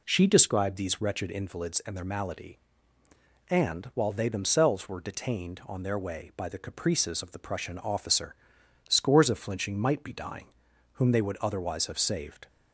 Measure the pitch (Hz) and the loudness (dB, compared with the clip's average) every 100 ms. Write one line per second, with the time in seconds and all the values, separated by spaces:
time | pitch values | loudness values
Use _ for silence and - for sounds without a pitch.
0 | - - 196 208 - 110 98 95 95 - | 0 4 8 8 8 4 2 -2 -4 -2
1 | 104 - 92 95 98 87 85 - - 92 | -2 -2 -6 -6 -6 -6 -4 -6 -6 -6
2 | 90 101 95 - 90 - _ _ _ _ | -4 -4 -4 -6 -12 -18 _ _ _ _
3 | _ _ _ _ _ 180 117 82 113 - | _ _ _ _ _ 2 2 -2 -6 -2
4 | 107 101 117 107 92 - 156 98 - 90 | 0 0 -2 0 2 4 4 2 -6 -8
5 | 82 - - 110 87 90 - 95 95 101 | -8 -6 -4 -4 -6 -10 -10 -8 -4 -4
6 | 92 80 90 - 87 - - - 170 175 | -4 -8 -10 -8 -8 -8 -12 -2 0 0
7 | - 82 90 - - 95 - 90 107 101 | -2 -4 -8 -14 -6 -6 -4 -8 -4 -4
8 | - - 78 - _ _ _ _ - - | 0 -2 -2 -12 _ _ _ _ 0 2
9 | - 147 139 104 - 92 - 101 120 151 | 6 6 6 2 -4 -6 -4 0 0 0
10 | - - - - - _ _ _ _ - | -4 -10 -10 -12 -16 _ _ _ _ 2
11 | 123 117 101 95 107 98 87 80 - 80 | 4 4 2 -2 -2 -2 -4 -4 -4 -2
12 | - 95 73 - - _ _ | -2 -2 -6 -14 -20 _ _